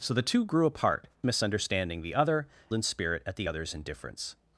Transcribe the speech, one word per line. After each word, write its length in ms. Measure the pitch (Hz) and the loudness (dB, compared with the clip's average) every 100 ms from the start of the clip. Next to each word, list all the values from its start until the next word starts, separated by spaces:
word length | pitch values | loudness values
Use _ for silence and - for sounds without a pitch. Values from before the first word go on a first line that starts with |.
So 140 | - | 2
the 80 | 123 | 0
two 220 | 123 247 | 4 2
grew 200 | 214 160 | 4 4
apart, 400 | 160 - 107 78 - _ | 4 4 2 2 -6 _
misunderstanding 800 | 123 117 104 104 - 95 90 82 | -2 0 0 0 0 0 0 -4
the 140 | 82 131 | -2 0
other 320 | 151 156 143 - _ | 2 0 -2 -16 _
in 80 | 113 | -2
spirit 400 | 110 - 85 82 - | -2 -2 -2 -2 -4
at 100 | - | -4
the 140 | 85 | -4
other's 260 | 80 82 | -2 -6
indifference. 640 | 80 73 73 60 - - - _ | -8 -8 -10 -12 -10 -12 -14 _